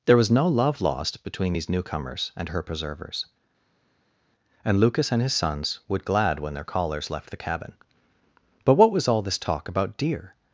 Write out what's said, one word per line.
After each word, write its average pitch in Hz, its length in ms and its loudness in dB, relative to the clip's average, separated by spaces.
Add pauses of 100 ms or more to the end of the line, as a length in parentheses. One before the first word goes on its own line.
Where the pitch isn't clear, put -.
There 123 120 8
was 113 140 4
no 135 160 4
love 139 340 2
lost 76 420 -2
between 92 300 -4
these 85 160 -2
newcomers 76 720 -6
and 87 120 -8
her 82 140 -6
preservers, 78 640 -8 (1400)
and 101 160 2
Lucas 117 300 2
and 117 100 2
his 131 140 -2
sons 76 560 -4
would 95 160 -4
glad 95 340 0
when 73 160 -6
their 71 120 -10
callers 76 460 -4
left 78 180 -8
the 80 80 -12
cabin. - 360 -8 (920)
But 131 100 6
what 220 160 6
was 180 160 0
all 110 140 4
this 95 180 -4
talk 76 300 -4
about 98 280 -2
deer? 135 380 -4 (180)